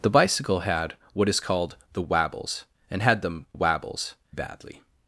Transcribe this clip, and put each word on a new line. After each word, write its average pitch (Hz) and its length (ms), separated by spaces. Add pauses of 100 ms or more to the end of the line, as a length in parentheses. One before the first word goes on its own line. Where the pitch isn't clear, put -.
The 110 80
bicycle 131 520
had 82 340 (180)
what 101 160
is 98 100
called 87 380 (160)
the 95 80
"wabbles," 82 640 (240)
and - 120
had 113 200
them 85 300
wabbles - 640 (140)
badly. - 520 (260)